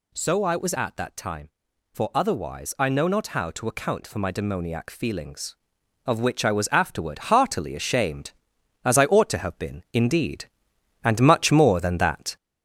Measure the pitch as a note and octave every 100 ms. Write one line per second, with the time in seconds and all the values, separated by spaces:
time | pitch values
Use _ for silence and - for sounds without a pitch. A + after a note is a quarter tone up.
0 | _ - - F#3+ F#3+ E3+ F3+ C#3+ G2+ -
1 | F2 - F#2+ D#2+ D2+ _ _ _ _ -
2 | A2 C3+ F#3+ C#3+ D2+ C2+ C#2+ - C3+ C3+
3 | F3 G#3 - B2+ E2+ - A2 - - A2
4 | - A2 F#2+ F#2 G#2 F#2+ E2+ D#2+ - -
5 | A#2+ F#2+ C#2+ C#2+ - _ _ _ _ _
6 | - A2+ B2 - A2+ G#2 G#2 D#3+ F#3 -
7 | D#2 D2+ - A#3 C4+ - D2 C#2+ - C3
8 | F#2+ C#2+ - _ _ _ _ _ B2 B2
9 | C#3+ G3+ G#3+ G2 F2 - D2+ C#2+ _ A2+
10 | A#2+ E3 G2+ C2+ - _ _ _ _ _
11 | A#2 A2 C3+ E3 - D3+ C#3+ F2+ F2 F2
12 | F2 - - - _ _